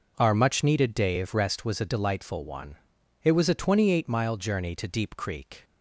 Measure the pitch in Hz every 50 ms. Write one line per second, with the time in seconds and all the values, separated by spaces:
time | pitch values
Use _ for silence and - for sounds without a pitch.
0 | _ _ _ - 123 110 104 104 123 139 - - - 147 151 139 139 120 107 -
1 | 104 92 87 85 92 - - 110 101 98 - - - 117 101 - 110 85 123 107
2 | 101 101 98 95 - - 95 82 71 73 69 69 69 71 73 _ _ _ _ _
3 | _ _ _ _ _ 156 160 170 170 160 170 - - 185 196 208 214 202 180 165
4 | - - 117 113 113 113 113 101 90 110 101 92 90 87 85 - - 92 - 113
5 | 104 - - - - 104 85 71 69 _ - - _ _ _ _